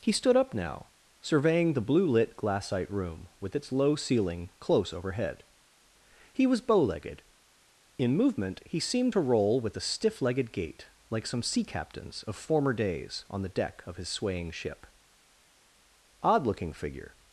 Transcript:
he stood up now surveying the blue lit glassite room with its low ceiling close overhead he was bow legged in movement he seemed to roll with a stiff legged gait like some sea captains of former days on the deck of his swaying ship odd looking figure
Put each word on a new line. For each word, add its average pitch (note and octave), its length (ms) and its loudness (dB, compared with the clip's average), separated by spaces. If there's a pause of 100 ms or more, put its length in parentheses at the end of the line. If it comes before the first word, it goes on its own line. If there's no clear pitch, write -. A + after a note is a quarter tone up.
he A3+ 100 0
stood B3 240 4
up F3 200 2
now F2 340 -6 (320)
surveying D#3+ 520 4
the A2+ 140 0
blue E3+ 200 4
lit A2+ 280 4
glassite G2 560 -2
room F2+ 380 -6 (100)
with G2 160 -8
its - 160 -6
low C#3 240 2
ceiling F2+ 540 0 (100)
close B2+ 340 2
overhead F2+ 500 -6 (920)
he C4 140 2
was B3+ 120 2
bow G3+ 240 4
legged F2 380 -2 (800)
in B2+ 180 2
movement F3 480 0
he - 140 -4
seemed B3 340 0
to G#3+ 80 0
roll A#2+ 400 4
with A2 160 -2
a A#2+ 60 -6
stiff - 400 -2
legged B2 320 0
gait E2 340 -6 (220)
like A2 180 -4
some A#2+ 160 -2
sea - 220 -2
captains - 580 -10
of - 140 -8
former C#3 360 0
days F#2 560 -4
on G2 120 -4
the F#2+ 140 -6
deck - 300 -4
of F2+ 120 -12
his F2+ 100 -10
swaying F2+ 440 -4
ship - 360 -10 (1400)
odd F#3+ 240 4
looking F#2 240 -2
figure C2+ 460 -10 (160)